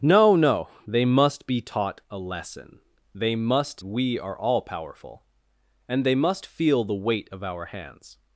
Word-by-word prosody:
No, 200 +7 +8
no; 155 -5 +3 0.2
they 120 +3 +2
must 140 +3 +3
be 125 -2 -1
taught 105 -4 -4
a 100 - -10
lesson; 90 -3 -10 0.3
they 115 +3 -1
must 130 +1 -1
we 120 +5 -2
are 95 0 -8
all - - 0
powerful. - - -12 0.7
And 130 +2 0
they 130 0 +3
must 175 +8 0
feel 150 -7 +1
the 105 -1 -3
weight 110 +1 -2
of 95 +1 -13
our 90 -2 -7
hands. - - -15
120 Hz, 165 wpm, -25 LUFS, 100-140 Hz, 0.7 s, No